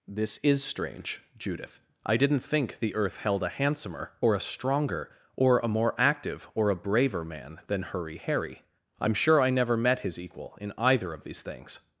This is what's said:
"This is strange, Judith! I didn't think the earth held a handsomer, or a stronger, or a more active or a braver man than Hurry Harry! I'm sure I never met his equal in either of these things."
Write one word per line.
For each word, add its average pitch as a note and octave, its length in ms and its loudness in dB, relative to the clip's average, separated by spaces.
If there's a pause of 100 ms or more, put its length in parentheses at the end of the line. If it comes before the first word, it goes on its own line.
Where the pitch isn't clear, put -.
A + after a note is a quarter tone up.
"This G#2 320 -2
is C#3+ 240 2
strange, - 580 -6 (160)
Judith! - 420 -8 (260)
I A2+ 120 2
didn't C#3 220 4
think C#3+ 400 -2
the G#2 160 -2
earth G2+ 220 -2
held G2+ 260 0
a F2 60 -2
handsomer, C3+ 720 -4
or A2+ 140 4
a G2 60 2
stronger, B2+ 720 -2 (240)
or B2+ 240 6
a A#2 80 0
more A2 320 2
active A#2 560 0
or G#2+ 140 4
a G2 60 4
braver G2+ 480 0
man D2+ 440 -10
than G2 160 0
Hurry D#2+ 340 -6
Harry! G#2+ 460 -4 (360)
I'm A2 140 2
sure D#3 260 4
I C3 120 2
never B2 260 2
met B2 220 2
his F#2 180 -4
equal F2+ 420 -12
in G#2 180 -8
either A2 360 2
of D2+ 100 -12
these - 200 -10
things." C2+ 380 -10 (180)